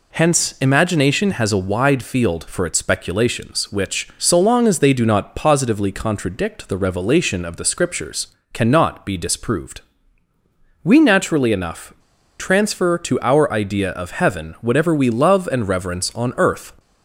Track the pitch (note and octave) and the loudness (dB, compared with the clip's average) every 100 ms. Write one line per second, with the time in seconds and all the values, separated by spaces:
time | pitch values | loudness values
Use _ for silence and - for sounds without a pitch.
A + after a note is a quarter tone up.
0 | _ - E3 E3 - - C3+ C#3 F3 E3 | _ 0 2 2 -2 -2 2 2 2 2
1 | C3+ C#3 G3+ E3+ G#2+ G#2 F#2+ G#2 C#3 C3+ | 2 2 -2 0 0 0 -2 0 0 0
2 | - B2+ A2 E2 - - E2+ - - F#2+ | -2 -2 0 -2 -8 -6 -4 -4 -2 -4
3 | - F2+ A#2+ - - - - G2 F#2 - | -2 0 0 -2 -8 -8 -6 -4 -4 -6
4 | - - - F3 G3+ A#3+ A#3 F3 C#3+ B2+ | -8 -4 2 4 4 4 2 4 4 4
5 | A2+ G2+ - - D#3 D3 B2+ G#2 G2+ - | 2 2 -2 -4 0 2 0 -2 -2 -4
6 | A2 G#2 F#2+ F2+ G#3 - - F#2+ F#2+ F2+ | -4 -4 -6 -6 -8 -8 -8 -2 -2 -2
7 | F#2+ D#3+ - F#2 E2+ E2+ F2 - F3 - | 2 2 2 -4 -8 -6 -6 -2 -4 -4
8 | D2+ - - _ _ - A#2 D3+ A2+ - | -10 -10 -12 _ _ -2 2 4 2 -4
9 | - F#2 E2+ - - F#2 C2 - _ _ | -6 -6 -4 -6 -4 -6 -6 -20 _ _
10 | _ _ _ _ _ _ _ _ D#3 C#4+ | _ _ _ _ _ _ _ _ 4 6
11 | D4 F#3+ G3 D#3 A#2+ G2 F2 - - _ | 6 4 2 0 2 0 -2 -10 -18 _
12 | _ _ _ - - F#3+ G#3 - F3+ E3+ | _ _ _ -16 0 2 2 0 -2 -2
13 | - - A#2 D3 D3 A2 G2+ G2+ F#2+ - | -2 -2 2 2 2 0 -2 -2 -2 -4
14 | F2+ - F3+ F2+ D#2+ D#2+ A2+ C3 E3 D#3 | -10 -2 -2 -2 -12 -6 0 0 2 2
15 | B2+ A2+ D#3 G3 F3+ B2+ G2 F#2 F#2 F2+ | 2 2 2 2 0 -4 -2 -2 -4 -6
16 | - - A#2+ D#3 E3 - - - _ _ | -6 -4 -4 0 0 -2 -12 -20 _ _